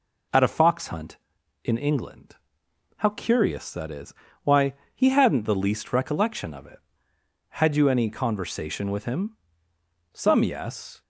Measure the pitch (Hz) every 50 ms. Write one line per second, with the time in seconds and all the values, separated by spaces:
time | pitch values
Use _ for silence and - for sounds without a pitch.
0 | _ _ _ _ _ _ - 135 131 117 - - 160 170 165 - - - - 82
1 | 78 - - _ _ _ _ _ _ _ _ _ _ - 113 117 143 147 151 127
2 | - - - - - _ - _ _ _ _ _ _ _ _ _ _ _ _ _
3 | - 208 214 - - - 233 254 185 95 73 73 - - - 87 78 76 76 71
4 | 73 - - _ - _ _ _ _ 143 143 143 139 139 131 _ _ _ _ _
5 | 254 262 262 277 277 226 160 120 107 110 104 98 95 101 107 - - - - 123
6 | 127 - 147 165 208 226 226 - - 85 73 69 67 - - _ _ _ _ _
7 | _ _ _ _ _ _ _ _ _ _ - - 156 160 143 147 147 139 131 123
8 | 117 107 - - 135 117 110 95 92 - - - 80 80 - - 101 101 101 104
9 | - 120 123 165 196 220 220 _ _ _ _ _ _ _ _ _ _ _ _ _
10 | _ _ _ - - - 311 233 127 87 73 71 82 120 - - - - - -
11 | _